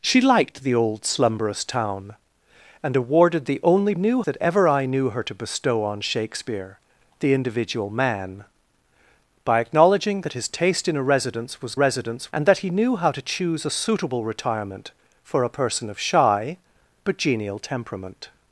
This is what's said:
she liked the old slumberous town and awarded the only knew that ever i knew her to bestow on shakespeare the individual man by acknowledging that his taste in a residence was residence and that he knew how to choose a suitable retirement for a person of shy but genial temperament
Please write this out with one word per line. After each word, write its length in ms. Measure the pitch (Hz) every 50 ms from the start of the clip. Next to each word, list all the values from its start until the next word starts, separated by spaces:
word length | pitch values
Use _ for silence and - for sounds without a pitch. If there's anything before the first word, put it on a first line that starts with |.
she 180 | - - - 254
liked 440 | 262 269 247 214 151 - _ - 131
the 100 | 135 120
old 320 | 117 117 110 107 107 -
slumberous 580 | - - - 131 113 113 107 110 104 101 - -
town 520 | - - 123 113 104 98 98 98 101 104 _ _ _ _ _ _ _ _ - - - - _
and 140 | - 143 127
awarded 500 | 135 123 120 147 165 175 175 165 160 127
the 140 | 139 139 - -
only 300 | 175 180 196 202 208 202
knew 260 | 170 190 220 254 262
that 140 | 220 156 135 -
ever 300 | - 170 170 202 185 160
i 160 | 143 139 135
knew 240 | 131 131 135 135 120
her 140 | 104 120
to 120 | 107 - 110
bestow 480 | 95 113 - - - - 135 120 110
on 180 | 107 104 104 107
shakespeare 800 | 104 - - 120 110 107 - - - - 113 98 92 95 - _ _ _ _ _ _ _ _ _
the 120 | - 139
individual 560 | 135 131 127 127 107 120 113 - - 120 101 101
man 560 | 104 117 135 127 110 98 95 95 95 98 104 _ _ _ _ _ _ _ _ _ _ _ _ _ _ _ _ _ _ _
by 160 | _ - 113 113
acknowledging 600 | 117 - - 151 160 185 202 190 - 214 202 196
that 140 | 175 151 -
his 140 | 127 - -
taste 380 | - - 170 185 180 - -
in 100 | 185 156
a 60 | 143
residence 600 | 131 131 143 131 - 127 110 117 117 127 - -
was 120 | - 117 -
residence 600 | 139 143 135 - 131 113 117 117 123 - - -
and 100 | 156 151
that 140 | 196 185 -
he 120 | - 185
knew 260 | 170 196 226 254 254
how 160 | 180 170 156
to 100 | 131 143
choose 420 | - - - - 185 170 165 147 -
a 60 | 151
suitable 540 | - - - - 220 190 - 139 127 120 110
retirement 680 | 110 110 - - 131 113 107 104 98 95 101 - - _ _ _ _ _ _ _
for 180 | - - 139
a 80 | 123 120
person 380 | - - 131 113 - - 120 104
of 100 | 101 -
shy 600 | - - - 170 139 113 101 101 110 135 175 _ _ _ _ _ _ _ _ _ _
but 100 | 202 185
genial 440 | - - 156 127 110 107 101 98 104
temperament 680 | - - 143 123 113 - - 95 92 92 95 _ - - _ _ _ _